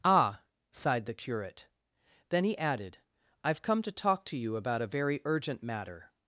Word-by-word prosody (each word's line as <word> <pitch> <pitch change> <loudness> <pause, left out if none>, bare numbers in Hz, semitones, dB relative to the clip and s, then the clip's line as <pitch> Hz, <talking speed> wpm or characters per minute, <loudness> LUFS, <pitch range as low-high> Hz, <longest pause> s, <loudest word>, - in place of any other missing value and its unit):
"Ah!" 180 - +7 0.3
sighed 120 -3 0
the 115 - -4
curate, 110 -6 -6 0.6
then 175 +2 +4
he 215 0 +2
added, 135 - -2 0.4
"I've 155 +1 +1
come 220 0 +2
to 210 - -4
talk 195 0 +2
to 150 - -4
you 115 -3 -2
about 115 +1 -1
a 115 - -1
very 145 +3 0
urgent 150 -4 0
matter." 105 -8 -7
140 Hz, 170 wpm, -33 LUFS, 110-175 Hz, 0.6 s, Ah